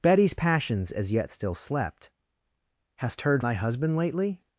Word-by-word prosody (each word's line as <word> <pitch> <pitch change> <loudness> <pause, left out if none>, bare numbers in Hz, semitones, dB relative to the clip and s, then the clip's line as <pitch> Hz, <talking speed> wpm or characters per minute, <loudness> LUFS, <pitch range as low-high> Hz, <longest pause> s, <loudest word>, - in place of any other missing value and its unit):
Betty's 185 +1 +7
passions 135 - +1
as 105 -1 -3
yet 110 0 0
still 100 -4 -4
slept. - - -4 0.9
'Hast 125 - -3
heard 140 -3 +3
thy 120 -1 0
husband 120 +10 -1
lately?' 180 +3 -1
140 Hz, 145 wpm, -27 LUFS, 115-170 Hz, 0.9 s, Betty's